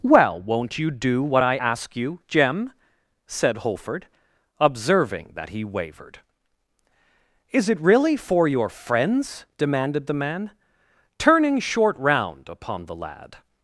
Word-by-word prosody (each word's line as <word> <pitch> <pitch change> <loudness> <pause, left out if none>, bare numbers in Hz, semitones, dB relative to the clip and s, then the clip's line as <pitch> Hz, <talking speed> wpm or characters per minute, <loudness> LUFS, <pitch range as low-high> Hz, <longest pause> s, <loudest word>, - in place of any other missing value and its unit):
"Well, 270 - +6
won't 115 +7 -3
you 155 0 -1
do 125 -2 -1
what 135 -2 +3
I 130 +1 +2
ask 120 -3 -3
you, 140 +8 -6
Jem?" 170 - +1 0.6
said - - 0
Holford, - - -6 0.5
observing 150 - +1
that 80 +1 -10
he 110 +1 -7
wavered. 100 -7 -9 1.3
"Is 260 -3 +2
it 225 - +2
really 250 - +5
for 175 - +2
your 130 -4 0
friends?" 225 - -2
demanded 145 0 -1
the 145 -2 -3
man, 180 +9 -5 0.7
turning 300 -4 +5
short 215 -2 +1
round 115 - 0
upon 85 - -10
the - - -12
lad. 85 - -14
145 Hz, 130 wpm, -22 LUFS, -, 1.3 s, Well